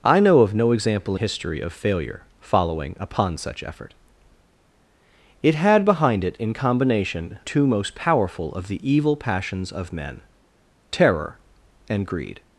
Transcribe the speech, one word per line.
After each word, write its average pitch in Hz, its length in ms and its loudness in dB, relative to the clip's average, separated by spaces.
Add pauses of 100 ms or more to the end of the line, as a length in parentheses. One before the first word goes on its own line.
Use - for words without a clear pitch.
I 156 160 4
know 190 200 6
of 107 160 4
no 117 160 2
example 107 440 0
history 92 460 -6
of 85 120 -8
failure - 540 -4 (120)
following 82 640 0
upon 95 380 -2
such - 260 -10
effort. - 320 -14 (1500)
It 156 140 4
had 202 280 4
behind 151 380 2
it 90 140 -4
in 110 180 -4
combination 113 880 0
two 143 240 0
most 104 280 -2
powerful 123 600 -2
of 90 140 -8
the 101 100 -6 (100)
evil 147 280 2
passions 95 560 -6
of 90 200 -8
men, 71 280 -10 (720)
terror 95 460 2 (500)
and 101 180 -2
greed. 64 340 -8 (180)